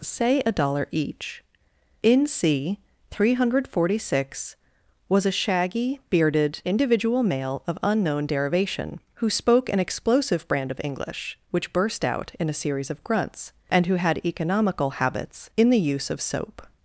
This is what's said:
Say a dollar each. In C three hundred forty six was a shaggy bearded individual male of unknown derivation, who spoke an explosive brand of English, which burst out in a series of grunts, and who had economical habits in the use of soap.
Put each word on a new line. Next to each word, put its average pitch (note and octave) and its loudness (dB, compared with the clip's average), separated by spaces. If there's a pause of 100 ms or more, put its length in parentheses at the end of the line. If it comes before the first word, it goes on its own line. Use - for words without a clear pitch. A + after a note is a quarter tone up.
Say B3 0
a A3+ 4
dollar C#3+ 0
each. - -6 (580)
In C4 6
C D#3 0 (320)
three A#3 2
hundred B3+ 0
forty F3 0
six - -10 (520)
was G3 4
a G3 2
shaggy G3 -2
bearded D3+ 2
individual A#3 2
male C3+ -2
of E3 -4
unknown F3 0
derivation, D3 -2 (160)
who A3+ -2
spoke B3 2
an G3 0
explosive A3+ 0
brand C3+ -2
of C3 -6
English, - -8 (140)
which - -4
burst F#3+ 0
out - -4
in D#3+ -2
a D3+ -6
series C#3 -4
of C#3+ -8
grunts, - -4 (200)
and F3+ 4
who F#3+ 0
had E3+ 0
economical F3 0 (120)
habits - -4
in A#3 6
the A#3+ 4
use C#3+ -2
of D3 -4
soap. - -6 (180)